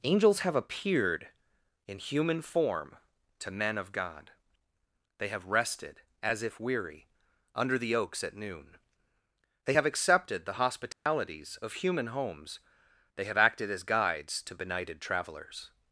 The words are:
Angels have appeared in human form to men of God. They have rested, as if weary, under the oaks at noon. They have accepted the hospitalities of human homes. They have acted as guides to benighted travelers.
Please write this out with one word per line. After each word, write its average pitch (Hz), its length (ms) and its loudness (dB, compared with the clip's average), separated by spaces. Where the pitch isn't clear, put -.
Angels 196 360 6
have 175 160 0
appeared 117 720 0
in 101 120 -10
human 160 420 0
form 104 560 0
to - 140 -8
men 107 260 0
of 98 140 -6
God. 85 400 -6
They 104 80 -2
have 98 180 -6
rested, 101 560 -2
as 110 180 0
if 113 180 -4
weary, 104 460 -4
under 127 240 0
the 117 160 0
oaks 110 300 0
at 95 120 -8
noon. 98 420 -12
They 135 100 2
have 151 120 6
accepted 151 600 2
the 95 140 -8
hospitalities 123 1040 -2
of 110 100 -6
human 175 340 0
homes. 107 520 -8
They 98 80 -4
have 101 140 0
acted 107 340 6
as 90 100 -4
guides 92 640 0
to - 100 -12
benighted 90 480 -6
travelers. 85 680 -6